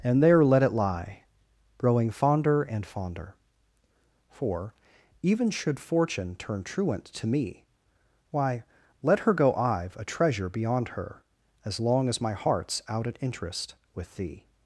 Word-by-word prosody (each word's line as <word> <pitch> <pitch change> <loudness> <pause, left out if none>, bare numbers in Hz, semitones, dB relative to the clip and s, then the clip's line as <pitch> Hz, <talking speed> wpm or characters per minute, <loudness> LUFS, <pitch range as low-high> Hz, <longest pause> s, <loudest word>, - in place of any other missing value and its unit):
And 125 +3 +4
there 165 -1 +9
let 135 -1 +7
it 135 - +5
lie, 100 -3 -3 0.5
growing 120 -2 +3
fonder 145 +6 +3
and, 110 -6 -6
fonder 90 -1 -9 1.0
For, 90 +5 -5 0.5
even 220 +6 +2
should 155 -6 -2
Fortune 165 - -1
turn 100 -1 -6
truant 190 - -3
to - - -8
me, 135 +2 -2 0.7
Why, 135 -5 -1 0.4
let 195 +8 +5
her 220 - +4
go 140 -8 +5
I've 95 -7 -1
a 110 - -10
treasure 115 - 0
beyond 115 +4 -1
her, - - -10 0.4
As 100 -4 -5
long 125 +3 +2
as 120 - 0
my 110 -3 -2
heart's 95 - -1
out 110 +2 -3
at 115 -1 -8
interest 130 -3 -6 0.2
With - - -11
thee! - - -9
120 Hz, 145 wpm, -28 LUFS, 105-145 Hz, 1.0 s, there